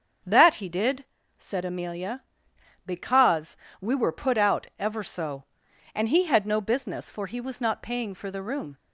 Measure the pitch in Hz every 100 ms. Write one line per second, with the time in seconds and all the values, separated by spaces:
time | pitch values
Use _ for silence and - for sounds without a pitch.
0 | _ _ 180 233 330 - 185 180 233 262
1 | - _ _ _ - 185 180 180 175 175
2 | 185 262 _ _ _ _ _ _ - 180
3 | - 262 233 165 156 - - - 202 262
4 | 202 - 262 233 208 156 - - 208 214
5 | 190 - 156 139 _ _ _ _ - -
6 | 220 330 349 247 202 214 202 262 - 131
7 | - - 190 240 247 247 233 214 - 247
8 | 220 190 196 190 196 240 151 139 _